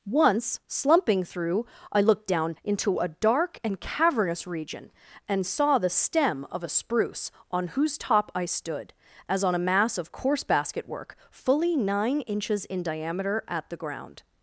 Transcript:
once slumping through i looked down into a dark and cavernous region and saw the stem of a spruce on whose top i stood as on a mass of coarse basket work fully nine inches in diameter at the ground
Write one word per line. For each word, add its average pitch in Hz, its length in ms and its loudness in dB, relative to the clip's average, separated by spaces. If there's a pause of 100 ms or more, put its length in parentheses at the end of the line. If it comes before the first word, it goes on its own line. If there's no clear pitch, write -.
once 233 600 2
slumping 269 560 2
through 175 420 -2 (260)
i 208 100 4
looked 202 260 4
down 165 340 0
into 202 380 0
a 180 80 0
dark 233 560 0
and 202 160 -4
cavernous 233 640 0
region 156 460 -8 (380)
and 196 180 0
saw 285 320 2
the 185 100 2
stem 175 640 0
of 175 120 -4
a 165 60 -8
spruce - 640 -2 (180)
on 180 200 -2
whose 285 280 0
top - 380 2
i 180 80 -2
stood 156 480 -6 (380)
as 190 140 2
on 180 120 4
a 175 40 0
mass 190 380 2
of 165 140 -6
coarse 269 320 0
basket 151 440 -2
work - 280 -10 (160)
fully 320 460 2
nine 214 440 0
inches 208 440 -4
in 185 180 -4
diameter 170 640 -4
at 165 220 -6
the 165 80 -8
ground 131 460 -10 (200)